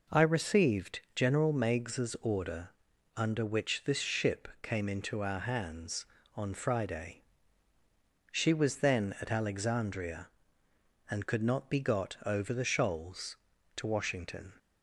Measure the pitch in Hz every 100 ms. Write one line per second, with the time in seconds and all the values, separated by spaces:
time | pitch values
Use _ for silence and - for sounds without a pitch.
0 | _ 156 160 160 - 208 160 101 87 -
1 | _ - 127 147 156 147 113 120 117 -
2 | 120 - 117 101 87 82 90 _ _ _
3 | _ - 113 110 107 107 - - - 139
4 | - - - - - - - 110 101 98
5 | - 110 101 95 101 123 85 80 82 -
6 | - - _ - 101 95 - 120 101 82
7 | 82 - _ _ _ _ _ _ _ _
8 | _ _ _ - 160 156 143 - 143 123
9 | 98 - - 110 107 98 113 117 107 92
10 | 85 82 85 _ _ _ _ _ _ _
11 | - 104 - 113 113 135 - 139 135 104
12 | 92 - - 104 101 123 123 - 117 80
13 | 87 92 - - _ _ _ - 110 107
14 | - 92 85 87 92 - _ _